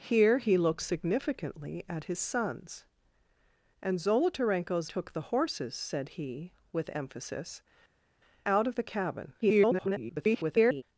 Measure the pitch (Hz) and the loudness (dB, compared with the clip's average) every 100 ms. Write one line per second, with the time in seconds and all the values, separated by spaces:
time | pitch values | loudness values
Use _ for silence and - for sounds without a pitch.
0 | - 226 214 254 226 180 165 160 - 170 | 2 4 6 6 4 4 4 0 -4 -2
1 | 170 233 - 269 151 - 147 165 - 165 | 0 0 -2 -4 -6 -8 -10 -10 -6 -8
2 | - 175 - 247 208 117 - - _ _ | -4 -6 -2 -2 -2 -6 -12 -20 _ _
3 | _ _ _ _ _ _ _ _ 190 185 | _ _ _ _ _ _ _ _ -4 -2
4 | 196 220 349 - 233 185 175 175 160 190 | 2 2 2 0 0 0 0 -2 -2 -6
5 | - 165 143 240 320 - 120 - - 147 | -6 -10 -2 -2 -2 -4 -8 -8 -6 -6
6 | 135 - 139 123 180 _ _ 165 156 151 | -6 -8 -8 -8 -12 _ _ -6 -4 -8
7 | 135 127 - 127 - - _ _ _ _ | -8 -10 -8 -8 -8 -16 _ _ _ _
8 | _ _ _ _ 208 202 233 240 233 214 | _ _ _ _ 0 2 2 -2 -4 -4
9 | 180 110 - _ 214 208 208 185 190 190 | -4 -6 -12 _ 4 6 6 4 0 -4
10 | 110 - 220 226 160 233 233 143 - | -4 -2 0 0 2 4 4 2 -6